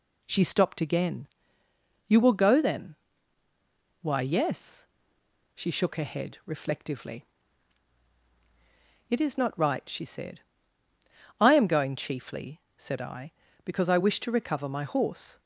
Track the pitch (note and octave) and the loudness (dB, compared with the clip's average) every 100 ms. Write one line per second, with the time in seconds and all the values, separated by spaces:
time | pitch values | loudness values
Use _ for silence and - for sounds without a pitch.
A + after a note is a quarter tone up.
0 | _ _ - - F3+ - F#3+ - D#3 E3+ | _ _ -4 0 2 4 2 0 -2 0
1 | F3 C3+ C#3+ _ _ _ _ _ _ _ | -2 -4 -12 _ _ _ _ _ _ _
2 | _ A3 B3 G3 G3 C#4 D4 A#2+ F2 D#3 | _ 6 6 4 4 4 2 -2 -8 -20
3 | _ _ _ _ _ _ _ _ _ _ | _ _ _ _ _ _ _ _ _ _
4 | D#3+ C#3 C3 F3 E4 - - - _ _ | -2 -2 0 0 0 -4 -10 -18 _ _
5 | _ _ _ _ _ - F#3 - F3 - | _ _ _ _ _ -8 -6 -2 -2 -2
6 | D3+ D3 C3+ - - D#3 - D3 - C3+ | -6 -6 -8 -12 -12 -8 -4 -4 -4 -8
7 | - A#2+ _ _ _ _ _ _ _ _ | -8 -12 _ _ _ _ _ _ _ _
8 | _ _ _ _ _ _ _ _ _ _ | _ _ _ _ _ _ _ _ _ _
9 | _ A#3+ D4+ - A#3+ - D3+ C3 - - | _ -2 -2 0 -4 0 0 0 -6 -10
10 | D#3+ - - - _ _ _ _ _ _ | -10 -10 -12 -14 _ _ _ _ _ _
11 | _ _ - _ A3+ D4+ G3 D#3 C3+ C3+ | _ _ -20 _ 6 8 6 2 0 -4
12 | - B2+ - C3+ - D#3 _ _ - B2+ | -6 -8 -8 -10 -10 -16 _ _ -8 -8
13 | B2 B2 C#3 _ _ _ - F3 F3 F3+ | -8 -10 -14 _ _ _ -6 -2 2 4
14 | G3 - - A3+ - D3 C#3+ C#3 C#3+ C4+ | 4 0 -2 -2 -2 -4 -4 -6 -4 -2
15 | G3+ - - - | -2 -4 -14 -16